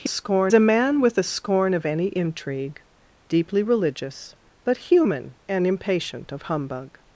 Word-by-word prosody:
He - - -4
scorn 190 0 0
a 225 - +9
man 240 +6 +4
with 240 -2 +3
a - - +4
scorn 190 +1 0
of 165 -3 -1
any 165 +5 -1
intrigue, 150 -6 -6 0.5
deeply 170 +5 +1
religious, 160 - -2 0.3
but 250 0 -2
human 355 -3 +2
and 190 -2 -1
impatient 185 -6 -3
of 140 - -10
humbug. 135 -3 -6
185 Hz, 150 wpm, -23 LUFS, 150-215 Hz, 0.5 s, a